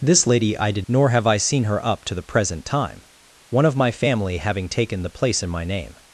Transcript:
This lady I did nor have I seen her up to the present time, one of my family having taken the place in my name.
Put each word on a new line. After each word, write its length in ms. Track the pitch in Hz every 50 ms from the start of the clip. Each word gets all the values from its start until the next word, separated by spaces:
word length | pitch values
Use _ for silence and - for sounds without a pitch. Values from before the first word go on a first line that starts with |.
| 135
This 220 | 143 180 175 -
lady 320 | 120 123 117 113 104 104
I 140 | - 107 104
did 160 | 98 104 98
nor 240 | - 120 131 143 127
have 160 | 120 120 104
I 100 | 113 107
seen 280 | 104 - - 147 139 113
her 200 | 104 104 - -
up 200 | 120 101 - -
to 100 | - 101
the 80 | 90 87
present 420 | - - 120 101 92 85 78 -
time, 400 | - - 147 127 76 52 50 - _ _ _ _ _ _ _ _ _
one 160 | 117 127 147
of 80 | 160 131
my 160 | 131 131 120
family 480 | - - - 135 127 110 127 92 90 85
having 280 | - 107 98 98 92
taken 360 | 87 - - 117 - 107 92 90
the 100 | 85 -
place 300 | - - 127 104 - 101
in 60 | 87
my 140 | 85 82 85
name. 320 | 87 98 98 78 - - - - _